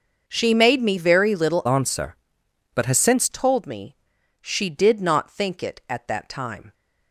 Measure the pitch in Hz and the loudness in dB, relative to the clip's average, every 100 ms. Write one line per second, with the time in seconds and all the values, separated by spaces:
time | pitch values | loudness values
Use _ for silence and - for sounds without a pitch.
0 | _ _ _ - 226 226 233 277 226 190 | _ _ _ -2 2 4 4 4 0 0
1 | 170 180 208 196 156 170 120 135 127 - | 4 4 4 0 0 0 0 0 -2 -6
2 | 73 - _ _ _ _ _ - 120 127 | -8 -10 _ _ _ _ _ -6 -2 2
3 | - 254 - - 262 262 147 107 104 _ | 2 2 0 -2 0 0 -4 -12 -12 _
4 | _ _ _ _ - - 190 143 202 220 | _ _ _ _ -10 -6 -6 2 2 2
5 | 180 151 - - 196 - 101 - - 120 | 0 0 -2 -8 -6 -6 -10 -10 -10 -10
6 | - 107 - - 123 104 101 _ _ _ | -6 -8 -8 -10 -10 -10 -16 _ _ _
7 | _ | _